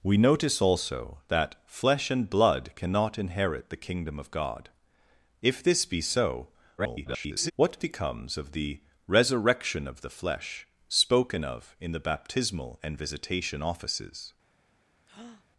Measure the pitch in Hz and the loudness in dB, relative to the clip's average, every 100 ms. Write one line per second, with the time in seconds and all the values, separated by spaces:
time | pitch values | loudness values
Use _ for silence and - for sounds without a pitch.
0 | 95 101 123 151 151 - 95 90 - 65 | 6 6 8 6 2 4 4 4 0 -6
1 | 58 - _ 82 73 - _ - 127 139 | -8 -14 _ 0 0 -6 _ -2 2 2
2 | - 131 104 98 110 67 60 - 90 101 | 0 -2 0 6 6 4 -4 -8 -2 0
3 | 107 107 92 92 98 71 - - - 90 | 0 -2 -6 -2 -2 -2 -8 -12 -6 -6
4 | 78 73 71 80 71 57 - _ _ _ | -6 -8 -8 -6 -4 -6 -14 _ _ _
5 | _ _ _ _ 117 127 175 170 - 85 | _ _ _ _ 0 2 2 2 0 -2
6 | - 127 101 62 - _ _ - 64 60 | 0 0 0 -2 -10 _ _ -6 -6 -4
7 | 71 - 71 - 160 - 170 - - - | -8 -8 -6 -4 -4 2 2 2 -8 -4
8 | 76 58 60 - 71 78 73 69 _ _ | -4 -4 -8 -10 -6 -4 -4 -6 _ _
9 | - 101 123 127 110 123 - - 69 - | 4 4 6 4 2 2 -2 -4 -6 -10
10 | 71 - 87 67 - - - _ _ - | -14 -6 -4 -4 -8 -14 -16 _ _ 0
11 | - 123 123 92 71 60 - _ 85 80 | 4 4 4 -2 -4 -8 -14 _ -6 -4
12 | 80 78 - 131 110 90 64 58 76 73 | -2 -4 -2 -2 -2 -4 -8 -10 -8 -6
13 | 73 76 - 92 - 71 78 87 - - | -6 -8 -4 -4 -4 -4 -4 -4 -6 -6
14 | - - - _ _ _ _ _ _ _ | -10 -14 -18 _ _ _ _ _ _ _
15 | _ 208 240 214 _ | _ -20 -20 -20 _